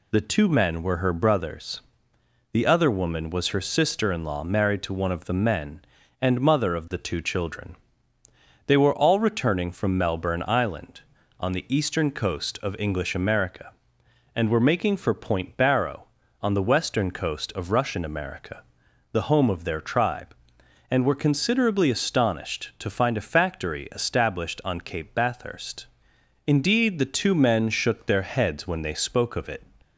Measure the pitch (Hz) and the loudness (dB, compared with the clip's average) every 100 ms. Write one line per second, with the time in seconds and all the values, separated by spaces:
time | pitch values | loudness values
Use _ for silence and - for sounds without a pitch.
0 | _ 107 - - 208 143 90 82 87 87 | _ -2 2 2 4 4 2 0 -2 0
1 | 92 85 110 101 80 80 - - _ _ | 0 2 2 2 -2 -10 -12 -12 _ _
2 | _ _ _ _ _ 110 120 170 160 95 | _ _ _ _ _ 0 2 4 4 2
3 | 87 82 80 90 - 98 - - 156 - | -2 -2 -2 -4 -2 -4 -2 0 0 0
4 | 107 85 80 73 80 107 104 101 - 95 | -2 -2 -4 -6 -2 2 2 0 -4 -2
5 | 95 87 - 92 113 95 73 80 _ _ | -2 -2 -2 0 0 0 -4 -14 _ _
6 | _ _ 131 123 139 151 104 85 82 87 | _ _ 0 2 2 2 2 -2 -4 -8
7 | - 85 80 92 85 - 87 - _ _ | -4 -4 -2 -4 -4 -6 -16 -20 _ _
8 | _ _ _ _ _ _ - 143 143 - | _ _ _ _ _ _ 2 4 4 4
9 | 151 196 220 214 120 92 87 - 98 92 | 4 4 2 0 0 0 -2 -2 0 2
10 | 85 82 85 85 - 120 117 78 - - | 0 0 -2 -4 0 0 0 -6 -12 -20
11 | _ _ _ _ 92 92 - 135 147 160 | _ _ _ _ -2 -2 -2 -2 0 0
12 | 151 139 104 80 - - 101 98 104 92 | -2 0 -2 -2 -6 -6 -6 -4 -2 -2
13 | 87 92 95 110 92 - - _ _ _ | -2 -2 0 2 0 -6 -20 _ _ _
14 | _ _ _ - 110 117 127 175 208 196 | _ _ _ -2 2 4 4 2 0 0
15 | - 101 - 98 90 - 131 131 80 67 | -2 -2 -2 -2 -2 0 2 2 0 -6
16 | - _ _ _ 101 101 98 143 - 113 | -18 _ _ _ 0 0 2 2 2 -2
17 | 95 - 87 73 - - 87 113 139 101 | -2 -2 -4 -4 -6 -8 0 0 0 -6
18 | 80 76 69 - - - _ _ _ _ | -6 -6 -8 -12 -16 -18 _ _ _ _
19 | _ 113 101 151 127 90 85 80 - 123 | _ -4 2 4 4 2 -4 -6 -2 0
20 | 104 73 - - _ _ _ _ _ 127 | 0 -2 -12 -20 _ _ _ _ _ 2
21 | 127 143 151 143 - 247 240 202 156 110 | 2 2 2 2 0 2 2 2 2 2
22 | - 131 113 76 - - - _ 104 - | 0 2 2 0 -8 -10 -12 _ -10 0
23 | 120 107 - 165 185 - 90 73 67 - | 0 0 0 2 2 -2 -6 -6 -10 -8
24 | - 127 113 90 82 - 98 87 - 90 | -2 2 2 0 -6 -6 -6 -6 -6 -10
25 | 78 - 120 120 - - - - - _ | -6 -2 -2 -4 -14 -12 -12 -14 -18 _
26 | _ _ _ _ - 147 156 220 226 170 | _ _ _ _ 2 4 4 4 2 0
27 | 131 - 202 175 127 113 110 - 120 110 | -2 0 2 4 6 4 2 0 0 -2
28 | - 98 95 - 101 76 - 82 78 76 | 0 0 0 0 0 -2 -6 -4 -4 -4
29 | - 123 120 87 76 71 - _ _ | 0 0 0 -4 -8 -14 -14 _ _